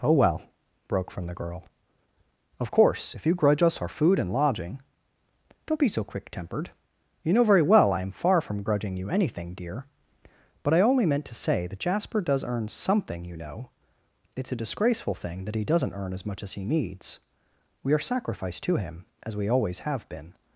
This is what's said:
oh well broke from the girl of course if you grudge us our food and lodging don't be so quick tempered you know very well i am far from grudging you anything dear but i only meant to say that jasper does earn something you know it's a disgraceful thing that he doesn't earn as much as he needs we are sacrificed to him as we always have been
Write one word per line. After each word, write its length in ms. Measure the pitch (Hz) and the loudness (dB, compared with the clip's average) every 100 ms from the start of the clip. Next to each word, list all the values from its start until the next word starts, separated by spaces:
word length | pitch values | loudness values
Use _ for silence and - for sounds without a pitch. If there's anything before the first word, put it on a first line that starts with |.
oh 80 | 123 | 2
well 300 | 156 98 78 - _ _ _ _ | 4 4 2 -8 _ _ _ _
broke 240 | 98 90 | -2 -2
from 160 | - 87 | -8 -8
the 80 | |
girl 300 | 90 85 85 - _ _ _ _ _ _ _ _ _ | -6 -8 -8 -14 _ _ _ _ _ _ _ _ _
of 120 | - | 0
course 440 | - 185 - - | 6 6 4 -8
if 140 | - 156 | -2 0
you 80 | |
grudge 280 | 180 143 147 | 4 4 6
us 180 | 170 - | 2 2
our 80 | 87 | -8
food 300 | - 156 185 | 2 2 2
and 120 | 92 | 0
lodging 500 | 117 147 95 87 131 _ _ _ _ _ _ _ _ - | 0 0 0 -6 -10 _ _ _ _ _ _ _ _ -4
don't 140 | 311 | 0
be 80 | 269 | 0
so 160 | - | 0
quick 240 | 101 98 - | -4 -8 -8
tempered 420 | - 87 113 175 _ _ _ _ _ | -10 -6 -8 -8 _ _ _ _ _
you 100 | 156 | 0
know 100 | 214 | 4
very 200 | 220 196 | 6 6
well 280 | 151 208 110 | 8 6 6
i 100 | 92 | 2
am 120 | 95 | -2
far 280 | - 170 180 | -2 2 2
from 220 | - 104 | 2 -4
grudging 360 | 101 104 101 92 | 0 0 0 -4
you 120 | 95 | -2
anything 460 | 190 160 - 87 | 0 0 -2 -8
dear 320 | 87 85 101 - _ _ _ - _ _ _ | -8 -8 -8 -10 _ _ _ -20 _ _ _
but 120 | 147 | 2
i 60 | 165 | 4
only 260 | 214 269 185 | 4 4 2
meant 180 | 143 - | 0 -2
to 80 | |
say 320 | - - 113 87 | -4 0 0 0
that 120 | 95 | -2
jasper 420 | 175 202 - 214 | -2 -2 -2 -2
does 240 | 170 139 | 0 0
earn 240 | 123 120 107 | 0 -2 -2
something 560 | - - 208 - 85 | -2 2 0 0 -8
you 120 | 87 85 | -6 -8
know 340 | 76 73 127 _ _ _ _ _ _ | -8 -10 -12 _ _ _ _ _ _
it's 180 | - 127 | -10 -6
a 100 | 113 | -4
disgraceful 520 | 110 - 226 240 - | -4 0 0 2 -2
thing 300 | 95 87 92 | -4 -6 -6
that 100 | 95 | -4
he 100 | 110 | -4
doesn't 300 | 104 165 113 | 0 0 0
earn 180 | 95 95 | -4 -6
as 140 | 92 104 | -6 -6
much 160 | 95 | -6
as 100 | 98 | -8
he 120 | - | -6
needs 540 | 98 160 92 90 - - _ _ _ _ _ _ | -2 -2 -2 -8 -12 -12 _ _ _ _ _ _
we 120 | 135 | 0
are 40 | 147 | 0
sacrificed 640 | - 254 170 101 92 - | 0 -4 -4 -6 -6 -4
to 120 | - 160 | -2 -2
him 300 | 82 82 - _ | -2 -10 -16 _
as 140 | - 104 | -8 -4
we 120 | 101 | 0
always 320 | 127 101 90 | 2 0 -2
have 260 | 151 135 - | -4 -6 -6
been 280 | 80 80 - _ | -12 -12 -20 _